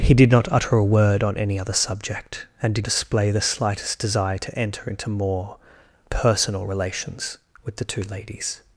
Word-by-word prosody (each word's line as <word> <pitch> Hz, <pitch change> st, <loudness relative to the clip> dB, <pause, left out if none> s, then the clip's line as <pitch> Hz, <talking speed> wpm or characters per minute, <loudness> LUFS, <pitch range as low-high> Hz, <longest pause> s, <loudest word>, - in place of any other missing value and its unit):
He -, -, +6 dB
did 130 Hz, -1 st, +9 dB
not 120 Hz, -2 st, +5 dB
utter 125 Hz, 0 st, +3 dB
a 110 Hz, -, +5 dB
word 105 Hz, 0 st, +4 dB
on 100 Hz, -2 st, -1 dB
any 100 Hz, -2 st, -2 dB
other 95 Hz, +1 st, -5 dB
subject 95 Hz, +1 st, -2 dB
and 110 Hz, -, 0 dB
did 110 Hz, -2 st, -2 dB
display 105 Hz, 0 st, +1 dB
the 105 Hz, +1 st, 0 dB
slightest 105 Hz, 0 st, -1 dB
desire 95 Hz, -4 st, -1 dB
to -, -, -9 dB
enter 110 Hz, -5 st, -4 dB
into 105 Hz, +3 st, -7 dB
more 100 Hz, -2 st, -3 dB, 0.5 s
personal 105 Hz, 0 st, +2 dB
relations 95 Hz, -2 st, -5 dB, 0.3 s
with -, -, -9 dB
the -, -, -6 dB
two -, -, -5 dB
ladies. 95 Hz, 0 st, -7 dB
100 Hz, 180 wpm, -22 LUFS, 95-110 Hz, 0.5 s, did